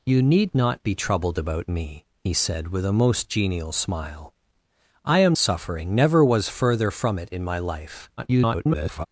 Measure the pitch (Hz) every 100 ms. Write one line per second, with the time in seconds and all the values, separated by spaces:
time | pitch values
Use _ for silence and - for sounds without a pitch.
0 | - 131 131 180 208 131 123 - 107 98
1 | - 95 87 82 80 80 87 85 76 73
2 | _ _ 95 87 - 82 85 92 98 104
3 | 123 110 - 107 98 90 80 78 - 85
4 | 78 76 76 _ _ _ _ _ _ _
5 | 139 175 190 165 - 87 - 82 85 107
6 | 151 165 139 113 - - 123 117 107 -
7 | 120 95 85 90 90 87 87 80 80 -
8 | - - - 127 113 117 151 160 - -
9 | -